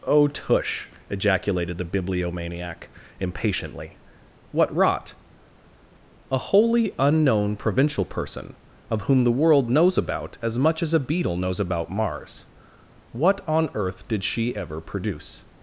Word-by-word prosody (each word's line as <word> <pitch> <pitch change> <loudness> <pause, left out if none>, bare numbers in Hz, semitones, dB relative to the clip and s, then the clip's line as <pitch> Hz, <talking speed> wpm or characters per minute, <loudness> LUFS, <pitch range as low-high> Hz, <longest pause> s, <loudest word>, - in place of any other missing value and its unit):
"Oh, 145 0 +6
tush!" 145 - -1 0.2
ejaculated 95 -3 0
the 90 - -3
Bibliomaniac 90 -2 -4 0.3
impatiently. 95 +2 -3 0.5
"What - - +1
rot! - - +2 1.2
A 130 - +2
wholly 225 - +3
unknown 135 -8 +3
provincial 145 +7 +1
person - - -7 0.3
of 110 -3 -1
whom 130 0 +4
the 120 - +4
world 140 -3 +4
knows 170 +7 +5
about - - -2
as 115 +1 -1
much 160 +4 +2
as 165 0 0
a 160 - +5
beetle 140 - -1
knows 90 +1 -1
about 85 -4 -2
Mars. 105 0 -3 0.7
What 185 +11 +2
on 160 -1 +2
earth 95 -3 -4
did 105 -4 -2
she 115 +3 0
ever 80 -6 -6
produce?" - - -5
110 Hz, 130 wpm, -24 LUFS, 95-150 Hz, 1.2 s, Oh